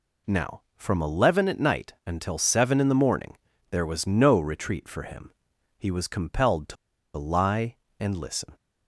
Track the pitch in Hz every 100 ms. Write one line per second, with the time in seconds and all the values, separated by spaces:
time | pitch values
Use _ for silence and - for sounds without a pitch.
0 | _ _ - 98 76 - _ _ - 92
1 | 76 80 117 180 190 - 143 71 - _
2 | - 82 - 82 - 113 123 139 139 135
3 | 135 85 - - _ _ _ 87 80 82
4 | - 104 139 107 76 78 - 98 - -
5 | - - - _ _ _ _ _ 101 90
6 | 87 - 82 - 127 85 71 - _ _
7 | _ 78 73 87 95 107 117 _ _ _
8 | 104 92 - - - - _ _